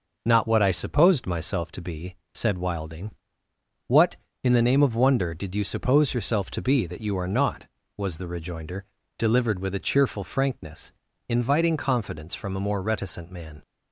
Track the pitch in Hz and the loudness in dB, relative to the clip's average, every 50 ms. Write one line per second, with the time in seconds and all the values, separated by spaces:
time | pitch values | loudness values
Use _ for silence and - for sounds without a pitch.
0 | _ _ _ _ _ 117 117 117 - 110 113 110 104 95 92 - - 101 - 139 | _ _ _ _ _ 4 4 4 4 4 2 4 4 2 2 0 -2 -2 2 4
1 | 160 190 180 131 - - 85 82 80 - - 90 82 - - 92 85 90 82 78 | 6 6 4 2 0 -2 -4 -2 -2 -2 -2 -2 -4 -4 -8 -8 -6 -6 -6 -6
2 | 85 92 - _ _ _ _ - - 110 98 90 87 90 87 80 78 80 80 80 | -8 -10 -12 _ _ _ _ -2 0 0 0 0 -2 -2 -2 -2 -6 -8 -8 -8
3 | 95 107 - _ _ _ _ _ _ _ _ _ _ _ _ _ _ - 123 147 | -10 -10 -10 _ _ _ _ _ _ _ _ _ _ _ _ _ _ 2 4 4
4 | 175 180 - - _ _ _ _ - 127 123 120 117 120 131 143 147 131 110 113 | 4 4 0 -16 _ _ _ _ 2 4 4 4 4 4 4 4 4 4 4 2
5 | 123 135 139 110 90 85 82 - 104 92 87 104 101 - - 113 - 123 135 147 | 4 4 4 2 0 -2 -2 -4 -6 -4 -2 -2 -2 -2 -4 -2 0 4 4 4
6 | 151 - - 120 - - 117 104 98 - - - 90 120 143 131 92 82 87 85 | 4 2 0 -2 -2 0 0 0 -2 -2 -6 -2 0 2 2 2 0 -2 -6 -6
7 | 107 104 101 92 90 92 98 123 139 117 82 - - _ _ _ _ _ _ - | -4 -2 -2 0 -2 0 0 0 0 0 -2 -8 -18 _ _ _ _ _ _ -4
8 | 101 95 82 76 92 85 87 87 80 90 85 80 80 80 90 101 - _ _ _ | -4 -4 -4 -6 -6 -6 -6 -6 -6 -6 -6 -6 -6 -6 -8 -8 -8 _ _ _
9 | _ _ _ - 113 110 113 127 120 117 101 92 95 95 92 95 - - - 139 | _ _ _ -2 0 2 2 2 2 0 -2 -2 -2 -4 -4 -4 -4 0 2 2
10 | 139 - - 104 92 - - 135 135 139 127 _ - 78 78 - - - _ _ | 2 2 0 -8 -8 -4 -2 -2 -2 -2 -2 _ -10 -12 -12 -12 -14 -16 _ _
11 | _ _ _ _ _ - 120 120 120 123 143 165 165 170 165 151 - - 127 120 | _ _ _ _ _ -2 -2 0 2 2 0 2 2 0 0 -2 0 0 0 0
12 | 107 - 90 76 80 85 - - - 98 95 95 98 101 104 98 92 107 110 101 | -2 -4 -8 -8 -8 -8 -8 -6 -4 -4 -2 -2 -2 -2 -2 -2 0 -2 -2 -2
13 | - - - 92 85 85 92 87 82 78 76 78 - _ _ _ _ _ | -2 -6 -6 -8 -8 -10 -10 -10 -10 -10 -12 -14 -16 _ _ _ _ _